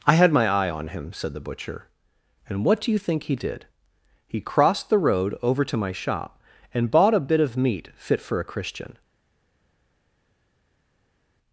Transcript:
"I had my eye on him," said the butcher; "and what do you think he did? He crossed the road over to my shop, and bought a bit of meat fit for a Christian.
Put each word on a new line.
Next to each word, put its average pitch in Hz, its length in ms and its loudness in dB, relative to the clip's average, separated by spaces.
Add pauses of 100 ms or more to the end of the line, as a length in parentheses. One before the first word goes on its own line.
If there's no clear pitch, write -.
"I 156 100 6
had 175 160 6
my 123 160 4
eye 98 220 2
on 78 200 -4
him," 80 240 -8
said 78 200 -6
the 76 60 -8
butcher; - 500 -10 (580)
"and 101 180 -4
what 202 160 2
do - 100 -2
you 214 60 0
think 160 260 -2
he 143 120 -2
did? - 320 -6 (580)
He 110 140 -6
crossed 156 500 0
the 214 80 4
road 101 440 2
over 131 240 0
to - 100 -6
my 98 160 -2
shop, - 480 -8 (340)
and 117 180 0
bought 196 220 6
a 196 60 2
bit 156 200 0
of 131 180 0
meat 127 380 -2
fit - 260 -2
for 98 180 -4
a 85 60 -4
Christian. - 520 -10 (2500)